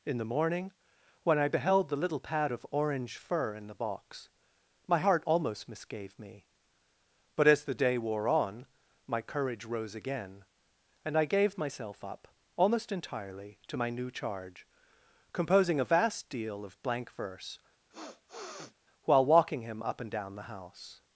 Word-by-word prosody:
In 140 Hz, -4 st, -2 dB
the 115 Hz, -, -3 dB
morning, 165 Hz, +10 st, 0 dB, 0.5 s
when 160 Hz, -3 st, +5 dB
I 145 Hz, -1 st, +4 dB
beheld 190 Hz, +3 st, +3 dB
the 145 Hz, -, 0 dB
little 155 Hz, 0 st, -1 dB
pad 150 Hz, 0 st, -1 dB
of 120 Hz, -, -6 dB
orange 140 Hz, -5 st, -1 dB
fur 165 Hz, -11 st, -2 dB
in 105 Hz, -1 st, -12 dB
the 105 Hz, -, -13 dB
box, -, -, -7 dB, 0.6 s
my 175 Hz, -2 st, +4 dB
heart 185 Hz, -3 st, +4 dB
almost 155 Hz, -11 st, 0 dB
misgave 105 Hz, -3 st, -11 dB
me, 100 Hz, -2 st, -16 dB, 0.9 s
but 150 Hz, -1 st, +5 dB
as 150 Hz, -1 st, +8 dB
the 135 Hz, -, -3 dB
day 125 Hz, -3 st, +2 dB
wore 110 Hz, -1 st, -2 dB
on, 125 Hz, -6 st, +1 dB, 0.4 s
my 115 Hz, -3 st, -1 dB
courage 125 Hz, -4 st, -4 dB
rose 110 Hz, -2 st, -5 dB
again, 105 Hz, -6 st, -7 dB, 0.6 s
and 155 Hz, 0 st, -1 dB
I 155 Hz, -, +5 dB
gave 200 Hz, +3 st, +3 dB
myself 120 Hz, -9 st, -6 dB
up, -, -, -11 dB, 0.3 s
almost 220 Hz, +5 st, +3 dB
entirely, 100 Hz, -, -7 dB
to -, -, -7 dB
my 120 Hz, -1 st, -1 dB
new 125 Hz, +1 st, -5 dB
charge, 95 Hz, -6 st, -8 dB, 0.6 s
composing 175 Hz, -2 st, +4 dB
a 130 Hz, -, +2 dB
vast 175 Hz, +7 st, +2 dB
deal 110 Hz, -5 st, -6 dB
of 95 Hz, -, -17 dB
blank 120 Hz, -2 st, -3 dB
verse, 95 Hz, -2 st, -9 dB, 1.4 s
while 135 Hz, -1 st, +7 dB
walking 155 Hz, -2 st, +6 dB
him 110 Hz, -1 st, -9 dB
up -, -, -4 dB
and 115 Hz, -3 st, -8 dB
down 100 Hz, -2 st, -5 dB
the 105 Hz, -, -11 dB
house. 90 Hz, -2 st, -13 dB
125 Hz, 160 wpm, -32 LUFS, 110-155 Hz, 1.4 s, as